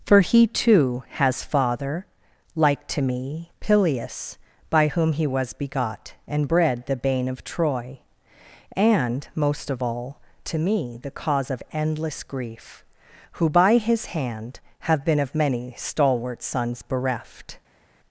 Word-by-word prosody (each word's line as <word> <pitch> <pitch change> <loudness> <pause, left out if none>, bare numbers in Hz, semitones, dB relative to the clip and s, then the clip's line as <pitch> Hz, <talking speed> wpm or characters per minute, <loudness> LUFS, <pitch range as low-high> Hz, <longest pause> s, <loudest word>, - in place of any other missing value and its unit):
For 200 -1 +8
he 235 +5 +6
too 145 - +4
has 135 -3 +1
father, 140 - -1 0.5
like 150 -3 +2
to 145 - -1
me; 135 +6 -4
Peleus, 180 - +1 0.3
by 155 -1 +5
whom 160 +1 +1
he 155 +1 0
was 130 -2 -2
begot, 135 -5 -5
and 150 -1 -1
bred, 155 -7 +2
The 135 - 0
bane 130 0 -1
of 130 0 -6
Troy; 135 -5 -3 0.8
and, 145 - +2
most 145 -1 -1
of 130 -2 -3
all, 120 +3 -4 0.3
to 160 - -2
me 160 - -1
The 140 - -8
cause 140 -2 -2
of 130 -3 -4
endless 155 0 -3
grief, 120 -4 -9 0.5
who 165 -2 +1
by 185 +8 +6
his 230 0 +1
hand 120 -6 -6 0.2
Have 160 -4 +1
been 155 -3 +2
of 140 0 -3
many 125 -5 -1
stalwart 125 -4 0
sons 120 -1 -1
bereft. 130 -2 -5
140 Hz, 140 wpm, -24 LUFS, 125-160 Hz, 0.8 s, For